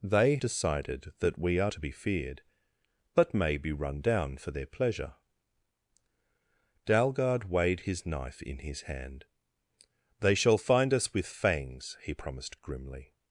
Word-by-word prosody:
They 105 +8 +5
decided 95 - -2
that - - 0
we 90 +2 +1
are 100 +2 +2
to 95 - -10
be 75 -4 -6
feared - - -4 0.7
but 170 -6 +5
may 80 -9 +2
be 75 +2 -4
run 70 -1 -5
down 85 - +1
for - - -9
their 70 -2 -7
pleasure." - - -2 1.7
Dalgard 125 +1 +3
weighed 90 0 +2
his 95 -1 -5
knife 75 -7 -7
in 70 0 -9
his 75 0 -9
hand. 65 0 -10 1.0
"They 100 0 +5
shall 110 +2 +6
find 130 +3 +4
us 115 -3 +2
with 95 -4 -1
fangs," 65 -2 -2
he - - -6
promised 65 0 -10
grimly. 65 0 -12
90 Hz, 145 wpm, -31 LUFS, 70-110 Hz, 1.7 s, shall